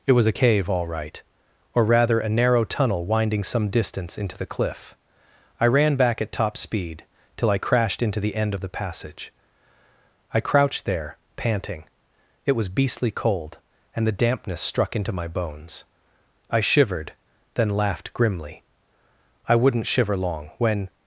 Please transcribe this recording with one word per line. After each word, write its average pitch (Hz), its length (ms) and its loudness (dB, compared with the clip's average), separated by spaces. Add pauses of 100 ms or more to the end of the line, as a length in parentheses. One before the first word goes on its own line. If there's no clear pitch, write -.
It 135 60 6
was 120 140 6
a 110 60 2
cave, 104 400 2
all 90 160 0
right, 78 360 -8 (520)
or 117 100 4
rather 117 360 4
a 110 80 -4
narrow 120 360 2
tunnel 104 420 0
winding 107 380 0
some 107 260 0
distance 98 480 -2
into 98 200 -6
the - 80 -4
cliff. - 480 -6 (680)
I 120 60 4
ran 143 300 4
back 123 260 2
at 104 100 -4
top 107 240 -2
speed, 85 480 -4 (320)
till 113 140 2
I 101 80 2
crashed 117 440 0
into 107 180 0
the 104 140 -2
end 107 200 -2
of 95 80 -4
the 92 80 -6
passage. - 640 -8 (1000)
I 113 80 2
crouched - 460 0
there, 80 320 -4 (180)
panting. 98 480 -4 (600)
It 139 80 0
was 113 160 0
beastly 123 420 0
cold, 90 480 -2 (380)
and 113 120 0
the 110 40 2
dampness 110 500 -2
struck - 340 -2
into 104 160 -2
my 87 160 -4
bones. 82 580 -8 (640)
I 113 120 2
shivered, 98 520 0 (420)
then 110 140 2
laughed 101 440 -2
grimly. 87 500 -2 (840)
I 117 80 4
wouldn't 117 320 2
shiver 104 300 0
long. 82 400 -4
When 104 320 0 (180)